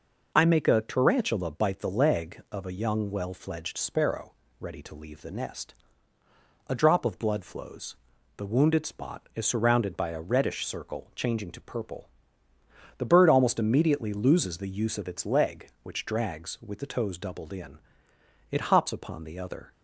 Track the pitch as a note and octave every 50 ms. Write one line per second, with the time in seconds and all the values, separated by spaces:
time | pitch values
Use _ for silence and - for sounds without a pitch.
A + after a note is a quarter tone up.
0 | _ _ _ _ _ _ _ D3+ E3 E3 E3+ D#3 D3+ D3+ B2 A2 A2 - - B2+
1 | B2+ D#3+ A#3+ C#4 - - A#2 G2 F2+ E2 E2 _ G#2+ G2 G2 _ - F#2+ F#2+ A2
2 | C#3 D#3+ A#2+ E2+ E2+ E2 F2 - - _ - G2 F2 F#2+ F#2 F2+ A2 A2+ G#2+ A2
3 | G#2+ G2+ G2 G2 F2+ F2+ F2+ - - F#2+ E2+ E2 E2+ - - - - - _ D#3
4 | D#3 A#2 C#2 C2+ - - _ _ _ _ _ _ G2 F2 D#2 D2+ D2 - D#2 D2+
5 | D#2 D#2 D2+ - - E2 F2 A2+ B2+ - - - - - _ _ _ _ _ _
6 | _ _ _ _ _ _ _ _ _ _ _ _ _ - C3+ - - D#3 E3+ E3+
7 | - A2+ F#2+ _ - G#2+ G#2 G#2 - - - - - - - - - - - _
8 | _ _ _ _ _ _ _ - G#2 G2 G#2+ B2+ D3 D#3+ D#3+ D#3 - - - -
9 | - C2+ - - _ _ _ A2+ A2 - - A2+ G#2+ A#2 A#2+ A#2+ G2+ G2 D#2+ -
10 | F2+ E2 E2 D#2+ E2 F#2 A#2+ C3 C3 F#2+ - - - - - F2 D2+ - D2+ C#2+
11 | - _ _ - - A#2+ A#2 A2 G#2+ E2+ - - _ - - A#2 A2 - - -
12 | - _ _ _ _ _ _ _ _ _ _ _ _ _ _ - - - _ _
13 | B2 A2+ E3+ F3+ F#3 D#3+ C3+ C3 B2+ A#2 - - A2 G#2+ A#2 C#3+ D#3+ E3 C#3+ -
14 | - G#2+ G2+ G2+ G#2+ C3 D#3+ F3+ A#2+ F#2+ E2+ E2 G2 G2 F#2+ G2+ A2 A2 - -
15 | F#2 F#2 E2+ - - G2+ A#2+ D3 C#3+ - - E2 - - _ _ _ F#2 - -
16 | - - G#2+ A2+ A#2 F#2+ D#2+ D#2 E2 - - _ A2+ G#2 G2+ - C#3 - - C3
17 | A2+ G2+ F2+ E2+ - F#2 F2 - E2 - G2 F#2+ E2+ E2 - - _ _ _ _
18 | _ _ _ _ _ _ _ _ _ _ - C#3+ - - F#3+ F3+ - - - -
19 | - - F#2 D2+ D#2 D#2 E2 F2+ F#2 F2+ - - - - _ _